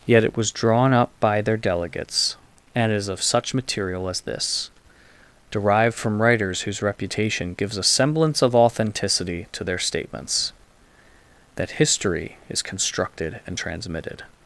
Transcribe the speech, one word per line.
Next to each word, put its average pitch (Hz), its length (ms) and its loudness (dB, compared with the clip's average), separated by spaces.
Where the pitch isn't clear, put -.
Yet 117 180 6
it - 120 -2
was 110 160 0
drawn 120 420 4
up 120 260 4
by 107 220 2
their 110 160 0
delegates, 87 760 -2
and 113 160 2
is 101 160 -2
of 92 140 -6
such - 340 0
material 92 560 -4
as 90 120 -6
this, - 480 -6
derived 107 460 2
from 107 240 0
writers 110 400 2
whose 101 200 -6
reputation 101 760 -4
gives 101 200 -2
a 92 60 -4
semblance 151 580 2
of 123 140 4
authenticity 104 960 2
to - 100 -8
their 90 160 -2
statements, - 760 -4
that 90 200 -4
history 87 600 0
is - 120 -4
constructed - 840 -4
and 90 120 -8
transmitted. 85 680 -8